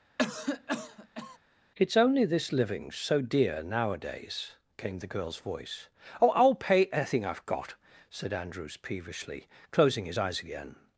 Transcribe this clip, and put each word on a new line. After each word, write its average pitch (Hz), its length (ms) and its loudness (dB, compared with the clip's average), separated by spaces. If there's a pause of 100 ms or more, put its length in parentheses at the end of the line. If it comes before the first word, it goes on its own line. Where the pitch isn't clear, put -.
(1800)
"It's - 200 2
only 254 280 6
this 165 280 0
living's 98 440 0
so - 240 2
dear 113 440 2
nowadays," 87 880 -4 (260)
came 92 220 -6
the 98 80 -10
girl's 85 320 -6
voice. - 480 -10 (340)
"Oh, 240 80 8
I'll 262 260 6
pay 190 320 4
anything 131 380 -2
I've 87 220 -6
got," - 300 -6 (340)
said - 240 -6
Andrews 90 420 -8
peevishly, 85 720 -10 (240)
closing 127 340 4
his 87 140 -4
eyes 95 240 -2
again. 71 360 -12 (200)